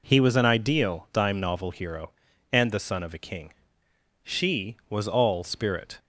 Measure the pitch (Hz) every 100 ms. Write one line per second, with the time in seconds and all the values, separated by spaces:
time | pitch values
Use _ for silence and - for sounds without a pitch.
0 | - 135 127 123 120 113 110 151 107 92
1 | - 110 101 98 90 87 92 - 87 80
2 | 80 _ _ _ _ 123 120 101 - 92
3 | 85 85 - 92 78 _ _ _ _ _
4 | _ _ - - 180 143 95 - _ 104
5 | 101 117 117 90 87 - 107 90 - -